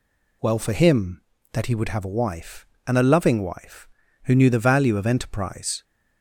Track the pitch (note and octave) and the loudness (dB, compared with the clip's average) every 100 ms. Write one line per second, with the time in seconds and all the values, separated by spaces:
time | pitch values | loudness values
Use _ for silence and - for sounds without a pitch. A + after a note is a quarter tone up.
0 | _ _ _ _ A#2 A2+ - G#2+ E3+ C3 | _ _ _ _ -4 -2 -4 2 4 4
1 | F2+ F2+ _ _ _ A#2+ A2 A2+ A2 A2+ | -2 -10 _ _ _ -6 -4 -2 -2 -4
2 | F#2+ G#2+ A#2 E2 - - _ _ - B2+ | -6 -4 -4 -6 -14 -20 _ _ -2 2
3 | B2+ D#3+ F3 A2+ F#2 - - - - _ | 4 4 2 0 -4 -10 -18 -20 -20 _
4 | _ _ - B2+ C3 A#2 A#2+ C3+ C3+ G2+ | _ _ 0 4 4 4 2 2 2 0
5 | G#2 B2 - - F#2 - - - _ _ | 0 -2 -4 -8 -8 -8 -8 -8 _ _
6 | _ _ | _ _